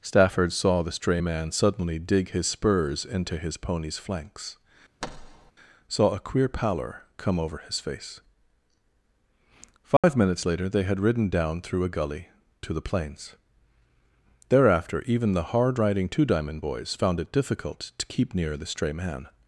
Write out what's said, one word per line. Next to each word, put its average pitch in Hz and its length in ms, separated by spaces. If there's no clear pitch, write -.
Stafford 92 500
saw 90 300
the 82 100
stray 87 300
man 80 320
suddenly 90 480
dig 92 320
his 90 160
spurs 80 580
into 90 320
his 80 200
pony's 80 400
flanks, - 600
saw 104 260
a 98 60
queer 131 280
pallor 87 580
come 90 220
over 80 200
his - 200
face. - 420
Five - 340
minutes 95 320
later 90 240
they 101 140
had 95 160
ridden 110 300
down 85 340
through 90 220
a 92 40
gully 78 400
to - 100
the 78 100
plains. 76 540
Thereafter, 92 540
even 117 300
the 87 120
hard 123 340
riding 101 300
Two 151 160
Diamond 78 380
boys 65 360
found 90 240
it 80 120
difficult - 680
to - 80
keep - 280
near 80 220
the 73 100
stray 78 280
man. 80 340